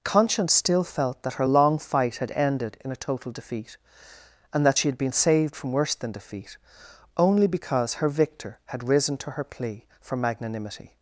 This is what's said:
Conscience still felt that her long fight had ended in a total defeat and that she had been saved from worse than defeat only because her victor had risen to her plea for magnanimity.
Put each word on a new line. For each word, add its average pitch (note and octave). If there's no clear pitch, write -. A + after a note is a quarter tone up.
Conscience G#3+
still F3+
felt C3
that -
her C3
long C#3+
fight B2+
had A#2+
ended C#3
in C3
a B2+
total B2+
defeat -
and D3
that C3+
she -
had C3
been C3
saved D#3
from C3
worse D3
than A#2
defeat G2+
only G3+
because C3+
her D3+
victor C#3+
had A#2+
risen C#3+
to -
her D3
plea A2+
for -
magnanimity. A2